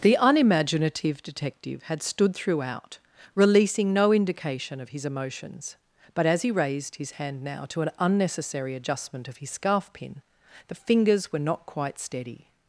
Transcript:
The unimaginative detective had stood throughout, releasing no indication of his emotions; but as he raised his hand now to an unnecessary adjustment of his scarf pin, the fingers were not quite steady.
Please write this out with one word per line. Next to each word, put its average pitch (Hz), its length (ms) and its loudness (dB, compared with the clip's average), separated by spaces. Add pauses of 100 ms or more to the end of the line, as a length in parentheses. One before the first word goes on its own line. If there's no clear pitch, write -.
The 214 180 6
unimaginative 160 1000 2
detective 135 640 -10
had 160 180 -6
stood 196 340 0
throughout, 139 640 -4 (380)
releasing 202 580 4
no 202 180 4
indication 160 680 -2
of 120 80 -14
his 143 160 -10
emotions; 135 720 -8 (400)
but 165 100 0
as 170 160 4
he 247 100 0
raised 143 460 -2
his 139 160 -10
hand 139 320 -8
now 143 220 -10
to 165 160 -4
an 156 160 -2
unnecessary 175 800 0
adjustment 131 520 -6
of 127 100 -14
his 143 120 -14
scarf 196 420 -2
pin, 135 300 -14 (460)
the - 60 -10
fingers 214 600 2
were 156 40 -2
not 151 280 -2
quite - 340 -6
steady. 120 500 -10 (200)